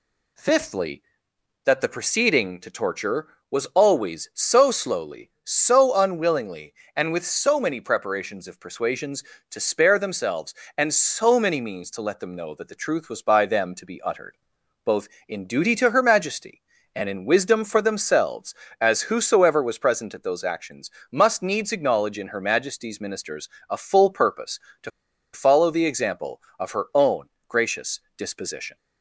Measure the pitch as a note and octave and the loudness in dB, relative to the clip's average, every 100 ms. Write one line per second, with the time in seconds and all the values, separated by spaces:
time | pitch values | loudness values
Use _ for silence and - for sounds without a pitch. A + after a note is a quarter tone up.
0 | _ _ _ _ - D#4 - F#2+ E2 C#2+ | _ _ _ _ 0 0 0 -6 -6 -8
1 | _ _ _ _ _ _ - C3 A#2 A#2+ | _ _ _ _ _ _ 0 2 0 -4
2 | - A3 A#3+ D3 F#2 F2+ G2+ - G2+ - | -4 0 2 2 0 -8 -14 -4 -4 -2
3 | G#2 C3 - _ _ C#3 - F3+ G#3 D#3 | -4 -4 -6 _ _ -6 0 4 4 4
4 | G2 E2 - - - A#3+ C#4 A3 - F2+ | 0 -8 -14 -6 2 4 4 2 -2 -4
5 | D#2 B1+ - _ - - - B3+ C4 G3 | -4 -14 -20 _ -6 -2 4 6 6 2
6 | G3 E3+ E3+ D3+ G#2+ D#2+ D2+ _ _ - | 0 0 0 0 -4 -12 -16 _ _ -4
7 | D#3+ E3+ E3+ - C#4 D4 G3 B2+ - A2+ | -2 -2 -4 -2 0 0 -2 -6 -2 -2
8 | G2 G2 - G2 F2+ - F2 - A#2 B2+ | -2 -6 -8 -14 -16 -18 -18 -4 -2 -2
9 | C#3+ C#3 - - _ - - - E3 G3+ | -8 -10 -14 -20 _ -8 -6 2 4 4
10 | G3 - A2 E2 D#2 - - - D3+ - | 0 -4 -4 -4 -8 -18 -12 -4 -2 0
11 | - - A3+ B3 G#3 D3 A2+ F#2 F2 - | -2 2 4 4 2 0 -4 -8 -10 -6
12 | G#2 G2 F#2 F2 E2 D2+ F2 - - D#3+ | -6 -6 -10 -8 -10 -10 -14 -10 -6 -6
13 | - A2 - G#2+ G2+ G#2 F2+ F#2 F2+ F2+ | -6 -6 4 4 4 0 -2 -8 -14 -8
14 | F2+ - - _ _ _ _ _ - G#2+ | -8 -8 -14 _ _ _ _ _ 0 0
15 | - _ _ G#2+ F#2+ A#2+ F#3+ A3+ A#3+ B3 | -2 _ _ -12 -4 0 0 2 2 4
16 | B3 G#3+ D#3+ - - _ _ _ _ C3 | 4 4 2 -10 -16 _ _ _ _ -8
17 | G2+ G2 G2 F3+ F#3 A3 G#3+ G#3+ G#3+ G#3 | -6 -6 2 2 4 0 2 0 0 -2
18 | - D#3 E2+ A#1 - - - - A2+ A2 | 0 2 2 -4 -14 -20 -20 0 0 0
19 | - A3+ - G#3 F3 D3+ A#2+ A2 C3+ A#2 | 0 -2 2 6 6 4 0 0 0 0
20 | G#2+ F#2 - F2+ F#2 E2 - C#2+ - - | -6 -8 -6 -4 -4 -6 -12 -18 -20 -20
21 | - C3+ G#3+ - F#3 G#3 G#3 G#3+ C#3 A2+ | -12 2 2 2 -4 -4 -4 -2 0 2
22 | G#2+ G#2 G2 G#2 G2 A2+ C3+ - A#2 G2+ | 0 -6 -8 -6 0 0 -2 -10 -12 -10
23 | G#2 G2 - D2+ - - _ G2+ - F#3+ | -10 -10 -10 -12 -12 -20 _ -8 2 4
24 | G3 F#3+ A2 - - - _ _ - _ | 4 4 0 0 -12 -14 _ _ -18 _
25 | _ _ _ - C3+ C#3+ E3+ D#3+ E3 B2 | _ _ _ 0 4 6 4 2 -2 0
26 | A2 F2+ C#2+ A#1+ _ _ F#2+ G#2 - C#3 | -4 -4 -10 -12 _ _ -6 -4 0 2
27 | C#3 F2+ C#2 _ _ A#2 A#2 - - - | 4 2 -8 _ _ -2 -2 -4 -10 -12
28 | _ - G2+ - F#2 C#2+ - - _ _ | _ -12 -12 -8 -10 -10 -14 -16 _ _